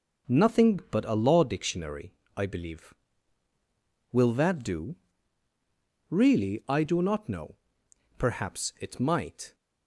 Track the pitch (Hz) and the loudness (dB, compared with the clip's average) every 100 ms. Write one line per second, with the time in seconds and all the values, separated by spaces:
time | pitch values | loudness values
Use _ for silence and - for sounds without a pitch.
0 | _ _ - 127 226 - 226 185 - 107 | _ _ 0 2 4 4 4 2 -4 -6
1 | 113 110 120 170 135 95 - 92 78 73 | -2 0 4 4 2 -2 -6 -8 -8 -10
2 | 90 _ _ - 101 90 85 78 - _ | -14 _ _ -6 -4 -4 -10 -12 -18 _
3 | _ _ _ _ _ _ _ _ _ _ | _ _ _ _ _ _ _ _ _ _
4 | _ 120 123 117 165 175 117 82 92 170 | _ 2 2 4 0 0 -4 -6 -6 -12
5 | _ _ _ _ _ _ _ _ _ _ | _ _ _ _ _ _ _ _ _ _
6 | _ 165 269 233 98 107 - 143 156 175 | _ 2 4 4 0 -4 -2 -2 0 0
7 | 185 214 - 90 - - _ _ _ _ | 0 -2 -4 -8 -8 -18 _ _ _ _
8 | _ _ 123 - 95 - - _ 101 - | _ _ -2 -2 -8 -6 -10 _ -12 -4
9 | 131 165 78 - - _ _ _ | -2 -2 -4 -12 -20 _ _ _